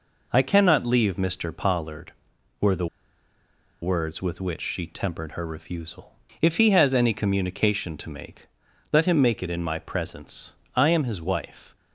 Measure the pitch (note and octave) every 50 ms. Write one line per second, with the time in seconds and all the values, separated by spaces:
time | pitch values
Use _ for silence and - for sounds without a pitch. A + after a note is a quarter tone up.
0 | _ _ _ _ _ _ - B2 C3+ - - G3+ G3 F#3 D#3 A#2+ F2+ A#2+ B2 B2
1 | A2+ G2 F2 F#2+ F#2+ F#2 - - - E2 D#2 - - G2 F#2 E2+ D#2+ D#2 D#2 D#2
2 | D#2 - - _ _ _ _ _ _ _ _ _ - G2+ F#2+ E2+ F2+ E2 _ _
3 | _ _ _ _ _ _ _ _ _ _ _ _ _ _ _ _ E2+ F2+ F#2 E2+
4 | D#2+ D#2+ D#2 - F#2 F2+ E2+ - F#2+ F2+ E2 - - - - - E2+ E2 _ -
5 | - F#2 E2 E2+ E2 D#2 - - E2+ E2 D#2+ D#2 - - F2+ E2+ E2 - - -
6 | - - _ _ _ _ - _ - E3 E3 - A3 A3 G3 F#3 D3+ C3 C3 B2
7 | A#2+ A#2+ A2 - A2 G2 G2 G2 F#2 F2+ - - - G#2+ G#2 - - F2 D#2+ D2+
8 | - D#2+ D2 C#2 D2 - - - - _ _ _ _ _ _ _ _ _ - D3+
9 | D#3+ F3+ E3+ D#3 C3 A#2+ A2 - F#2 E2 F2 E2+ E2+ E2 D#2+ D#2+ - - - F#2
10 | E2 - - D2 D2 - - - - - _ _ _ _ _ B2 C#3 D#3+ E3+ E3
11 | C#3 B2 G#2+ F2+ E2 F2 F#2 E2 - - - - - - _ _ _ _